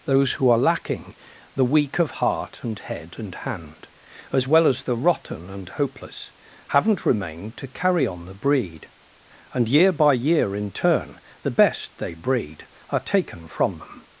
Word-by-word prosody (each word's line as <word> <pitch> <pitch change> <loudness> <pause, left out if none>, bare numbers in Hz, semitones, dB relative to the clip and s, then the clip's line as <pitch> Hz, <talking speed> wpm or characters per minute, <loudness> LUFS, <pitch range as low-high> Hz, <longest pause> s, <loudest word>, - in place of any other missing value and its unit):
Those 135 -2 +3
who 130 - +2
are 120 - +6
lacking, - - -1 0.4
the 130 - +3
weak 145 +3 +2
of 170 -3 +2
heart - - -2
and 110 -3 -4
head 85 +1 -9
and 105 -5 -7
hand, 85 - -8 0.4
as 130 -1 +1
well 160 +3 +6
as 130 -4 +2
the 125 -2 -1
rotten 120 - -1
and 95 -2 -9
hopeless, 135 -2 -5 0.4
haven't 200 +9 +2
remained 100 0 -2
to 135 - -7
carry 175 +1 +1
on 90 -4 -8
the 95 - -11
breed. 100 - -1 0.6
And 120 -3 +1
year 165 +9 +6
by 150 -4 +4
year, 130 -5 +2
in 105 0 -4
turn, - - 0 0.2
the - - -1
best - - +2
they - - -5
breed 80 - -3 0.2
are - - +1
taken 175 - -2
from - - -1
them. - - -17
125 Hz, 170 wpm, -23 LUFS, 95-145 Hz, 0.6 s, are